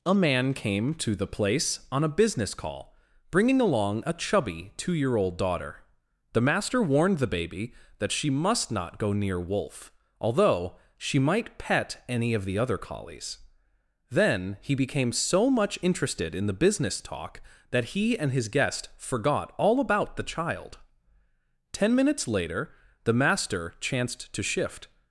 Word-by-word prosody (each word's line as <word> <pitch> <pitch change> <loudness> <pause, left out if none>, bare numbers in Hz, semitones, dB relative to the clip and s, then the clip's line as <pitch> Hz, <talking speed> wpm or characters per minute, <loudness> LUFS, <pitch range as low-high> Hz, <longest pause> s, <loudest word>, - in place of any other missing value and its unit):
A 185 +3 +4
man 135 -8 +4
came 110 +8 -1
to 120 -9 -1
The 100 0 -3
Place - - 0
on 135 +3 +1
a 155 -2 -1
business 215 +2 +2
call, - - -10 0.3
bringing 255 +7 +5
along 110 - +2
a 170 - 0
chubby 95 - -1
two 180 - -2
year 135 -5 +1
old 95 -4 0
daughter. 90 -5 -3 0.5
The 115 - +3
Master 200 - +2
warned 175 0 +4
the 125 - +1
baby 90 +7 -5 0.2
that 100 - -2
she 150 - +1
must 200 - +1
not 95 -7 -5
go 105 -2 -1
near 100 -3 -1
Wolf, 95 +4 -6 0.3
although - - +2 0.2
she 140 - 0
might 205 - +1
pet - - -1
any 120 -1 0
of 105 -4 -1
the 95 - -3
other - - 0
collies. - - -10 0.7
Then 95 +2 +2
he 140 - -2
became 135 -2 0
so 180 - +4
much 205 -5 +2
interested 145 - -1
in 100 +3 -3
the 100 -2 -4
business 185 -7 +3
talk - - -12 0.3
that 125 -1 -1
he 225 +4 +1
and 145 -7 -1
his 125 -4 -1
guest - - +1
forgot - - -1
all 215 +8 +5
about 205 -6 +1
the - - -4
child. - - -6 0.9
Ten 205 +4 +3
minutes 275 - +3
later 95 -7 -3 0.3
the 115 - +3
Master 125 - +1
chanced 125 -1 -3
to - - -3
shift - - -2
135 Hz, 160 wpm, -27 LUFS, -, 0.9 s, bringing